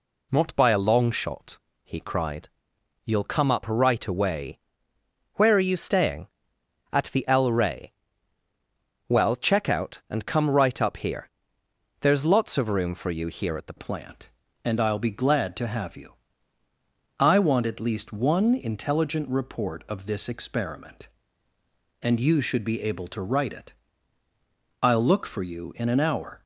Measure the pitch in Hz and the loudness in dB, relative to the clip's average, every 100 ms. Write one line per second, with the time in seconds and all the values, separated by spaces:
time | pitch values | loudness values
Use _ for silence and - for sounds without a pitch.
0 | _ _ _ 135 165 - 123 104 98 120 | _ _ _ 0 0 4 4 4 4 4
1 | 120 - - 71 - - _ _ _ 82 | 4 0 -4 -8 -14 -20 _ _ _ -10
2 | - 92 78 76 - _ _ _ _ _ | -4 -4 -2 -6 -12 _ _ _ _ _
3 | - 107 101 - 139 120 - 113 127 120 | -2 -2 0 0 2 0 -2 2 2 2
4 | - 92 98 80 69 - _ _ _ _ | -2 -2 -2 -2 -8 -12 _ _ _ _
5 | _ _ _ - 220 208 185 180 - 190 | _ _ _ 2 4 4 2 -2 0 2
6 | 120 73 90 _ _ _ _ _ _ 139 | 2 -2 -14 _ _ _ _ _ _ -2
7 | - 135 131 131 127 117 98 62 - _ | 0 -4 2 2 2 2 0 -2 -14 _
8 | _ _ _ _ _ _ _ _ _ _ | _ _ _ _ _ _ _ _ _ _
9 | _ 120 98 123 - 202 - 82 95 - | _ 2 2 0 0 0 2 -2 -2 -10
10 | _ 110 - 156 151 139 135 - 110 - | _ -8 -2 0 2 4 4 2 -2 -2
11 | 95 64 - _ _ _ _ _ _ _ | -6 -6 -10 _ _ _ _ _ _ _
12 | 143 143 151 208 - - 110 101 90 85 | 2 2 4 2 2 -2 0 0 0 -2
13 | 92 82 82 - 92 78 - - - 92 | -4 -2 -4 -4 -4 -4 -8 -12 -8 -8
14 | - - - _ _ _ 123 113 110 107 | -10 -20 -20 _ _ _ -2 0 0 0
15 | 113 104 131 147 95 - 117 113 92 73 | -2 0 2 2 0 -4 -4 -4 -6 -10
16 | 71 _ _ _ _ _ _ _ _ _ | -20 _ _ _ _ _ _ _ _ _
17 | _ - 143 196 175 131 117 110 117 110 | _ 2 4 6 4 2 2 -2 -2 -2
18 | - 104 131 170 220 254 113 107 - 151 | -4 -2 2 2 2 2 -2 -4 -2 0
19 | 156 156 147 131 127 - 98 80 - 98 | 0 -2 -2 -4 -4 -4 -4 -6 -8 -8
20 | 98 104 - 120 - 123 87 71 - - | -4 -2 -2 -4 -6 -4 -6 -10 -16 -20
21 | - _ _ _ _ _ _ _ _ _ | -20 _ _ _ _ _ _ _ _ _
22 | 120 113 135 160 123 123 107 110 107 92 | 0 2 2 2 2 -2 -2 -2 -4 -4
23 | 87 - 95 135 131 - - _ _ _ | -8 -8 -2 -2 -2 -8 -18 _ _ _
24 | _ _ _ _ _ _ _ _ 127 117 | _ _ _ _ _ _ _ _ 2 4
25 | 117 196 - - 90 85 85 - 120 127 | 4 2 0 -8 -6 -8 -10 -4 0 2
26 | 160 117 - - | 0 -2 -6 -14